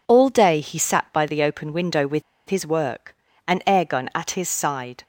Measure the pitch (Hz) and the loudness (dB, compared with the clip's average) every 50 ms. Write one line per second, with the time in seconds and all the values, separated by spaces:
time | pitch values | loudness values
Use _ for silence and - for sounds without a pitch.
0 | _ - 233 247 262 269 226 240 208 180 160 151 147 - - 160 - - 196 175 | _ 6 6 6 6 4 4 4 4 4 4 0 -4 -8 -6 -4 -2 0 0 -2
1 | - _ - 156 151 147 151 151 147 147 147 - 156 151 147 170 180 175 160 156 | -2 _ -2 -2 -2 0 0 0 0 -2 -2 -6 -12 -8 -6 -4 -4 -2 -2 -2
2 | 139 139 151 151 _ _ _ _ _ - 196 185 - 151 160 160 151 127 113 - | -2 0 -2 -4 _ _ _ _ _ -4 -4 -4 -2 -2 -2 -2 -2 -4 -6 -10
3 | _ - _ _ _ _ _ _ _ - 180 185 - 202 196 185 165 - 147 127 | _ -20 _ _ _ _ _ _ _ -2 -2 0 2 2 2 2 2 0 -4 -4
4 | 127 - _ 160 165 - - 190 175 - - - - 151 143 131 123 123 123 - | -4 -4 _ -6 -6 -6 -6 -6 -6 -6 -4 -4 -4 -4 -4 -6 -10 -12 -16 -18
5 | - | -20